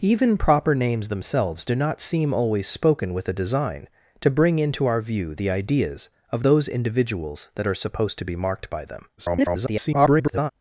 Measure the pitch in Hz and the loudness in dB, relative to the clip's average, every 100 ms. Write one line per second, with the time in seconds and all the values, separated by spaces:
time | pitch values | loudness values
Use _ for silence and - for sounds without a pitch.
0 | 190 226 254 214 - 147 156 139 123 117 | 2 2 2 2 4 4 4 2 2 -2
1 | 104 101 - 139 95 80 - 123 147 - | -4 -6 -2 -2 -2 -4 -4 -2 -2 -2
2 | - 165 151 104 117 104 98 - 160 147 | -2 0 0 0 0 0 0 2 2 2
3 | 92 90 92 90 92 135 135 71 - _ | -2 -4 -4 -4 -2 -2 -2 -6 -14 _
4 | _ _ 147 131 170 160 147 139 135 117 | _ _ 0 4 2 4 0 0 0 0
5 | 113 107 82 78 98 95 98 143 85 71 | -2 -4 -4 -2 -2 -2 0 0 0 -4
6 | - _ _ 117 135 151 143 120 117 117 | -12 _ _ 0 4 4 2 -2 0 0
7 | 117 98 78 73 - - 101 95 107 - | 0 -2 -6 -10 -12 -4 -2 -2 -4 -2
8 | 107 - 90 87 92 95 - 78 71 60 | -2 -2 -6 -4 -4 -4 -8 -10 -10 -16
9 | - - - 87 269 90 113 107 - 143 | -18 -10 -4 0 0 0 -2 -2 0 4
10 | 139 151 147 147 147 _ | 6 6 2 -2 -4 _